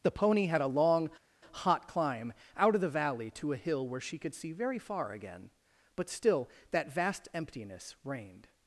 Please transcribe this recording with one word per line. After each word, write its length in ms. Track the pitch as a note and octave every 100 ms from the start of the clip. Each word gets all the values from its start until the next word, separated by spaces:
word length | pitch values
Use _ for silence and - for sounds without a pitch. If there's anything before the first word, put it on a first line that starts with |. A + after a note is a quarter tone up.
The 80 | F3
pony 360 | - G#3 G#3+ F#3
had 140 | D#3+
a 60 | C3+
long, 420 | C3+ D#3+ E3 D#3 - _ _ -
hot 380 | - F#3 E3 -
climb 460 | F3 D3+ A#2+ A#2 - - -
out 180 | G#3
of 60 | G#3
the 80 | F3
valley 420 | D3 D3 A#2+ A2
to 200 | - D3
a 40 | C#3
hill 320 | E3 C#3+ C3
where 120 | B2+
she 180 | - E3
could 160 | D#3+
see 180 | - E3
very 260 | E3 A#3+ -
far 340 | - G3 A2
again, 380 | G#2 F#2+ F2+ G2 _ _ _ _ -
but 120 | F3
still 400 | - A3+ D#3+ B2 - _
that 220 | E3+ D3+
vast 360 | C#3+ F#3 F#3+ -
emptiness 640 | E3+ D#3+ C3 G2+ F2+ - -
reigned. 440 | C3+ C3+ G2+ F#2 A2 _